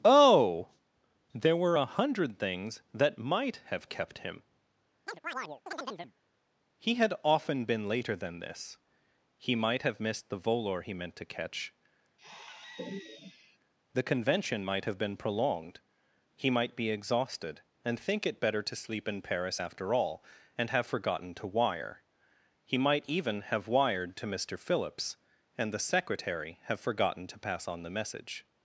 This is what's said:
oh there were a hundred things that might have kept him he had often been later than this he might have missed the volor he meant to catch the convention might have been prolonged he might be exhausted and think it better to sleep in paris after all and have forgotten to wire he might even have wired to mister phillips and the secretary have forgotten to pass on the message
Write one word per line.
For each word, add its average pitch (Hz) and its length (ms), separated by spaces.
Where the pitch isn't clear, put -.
oh 190 640
there 160 220
were 170 220
a 143 80
hundred 196 560
things 95 420
that 131 240
might 185 480
have - 240
kept - 300
him 85 240
he 233 160
had 220 180
often 151 420
been 107 220
later 113 300
than 87 220
this - 400
he - 180
might 113 280
have 117 180
missed 110 300
the 101 80
volor 101 440
he 101 120
meant 87 220
to - 100
catch - 480
the 127 80
convention 127 640
might 95 200
have 101 120
been 101 180
prolonged 101 680
he 131 140
might 123 240
be 113 160
exhausted 107 720
and 117 140
think 208 260
it - 140
better 107 240
to - 100
sleep 110 340
in 101 140
paris 92 400
after 92 340
all 90 300
and 117 120
have 123 180
forgotten 90 480
to - 120
wire 92 560
he - 140
might 143 320
even 135 320
have 104 260
wired 107 480
to - 120
mister 95 300
phillips - 600
and 107 160
the 104 140
secretary 87 760
have 110 160
forgotten 101 480
to - 120
pass 95 280
on 85 160
the 85 80
message - 540